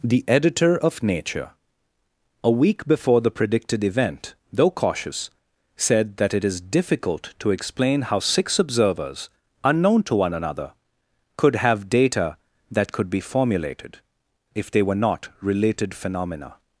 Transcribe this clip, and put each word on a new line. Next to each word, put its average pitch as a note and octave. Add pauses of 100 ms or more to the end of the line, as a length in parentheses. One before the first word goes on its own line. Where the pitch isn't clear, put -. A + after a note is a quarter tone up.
The B2
Editor E3
of -
Nature, D#2+ (920)
a A#2
week C#3
before C3
the A#2
predicted A2
event, G2+ (180)
though E3+
cautious, - (480)
said A2
that G2+
it G2+
is F#2+
difficult F#2+
to G#2+
explain C3
how A2
six -
observers, G2+ (340)
unknown F3+
to B2
one F2+
another, D2+ (640)
could C3+
have G#2+
data A2+ (340)
that G2+
could F#2+
be F#2+
formulated, F#2+ (560)
if G#2
they G#2+
were G2
not G#2 (100)
related G2+
phenomena. F2+ (240)